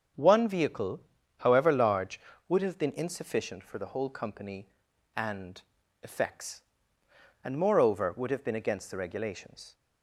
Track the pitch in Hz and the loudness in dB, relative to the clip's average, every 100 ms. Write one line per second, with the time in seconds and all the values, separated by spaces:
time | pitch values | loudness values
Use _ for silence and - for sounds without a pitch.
0 | _ - 151 220 233 190 147 - 98 135 | _ 4 6 6 4 0 -2 -2 -6 -6
1 | _ _ _ _ 127 123 160 139 113 98 | _ _ _ _ 4 6 6 4 4 2
2 | 95 - - - _ 180 190 - 143 - | -4 -12 -20 -20 _ 0 0 -2 -4 -4
3 | 170 - 165 117 - 92 - 110 98 131 | -8 -8 -4 -4 -4 -14 -12 -10 -8 -6
4 | 135 135 113 - 101 95 - _ _ _ | -6 -6 -8 -8 -12 -12 -14 _ _ _
5 | _ - 110 98 92 92 _ _ _ _ | _ -6 -6 -6 -12 -16 _ _ _ _
6 | - - - - - - _ _ _ _ | -16 -6 -6 -6 -16 -16 _ _ _ _
7 | _ _ - _ - 139 196 202 120 98 | _ _ -20 _ -8 -2 2 4 4 2
8 | 92 98 127 131 - 110 107 101 - 95 | -4 -4 -4 -4 -4 -4 -4 -4 -8 -8
9 | 90 101 110 90 - - - _ _ _ | -6 -6 -6 -8 -16 -20 -20 _ _ _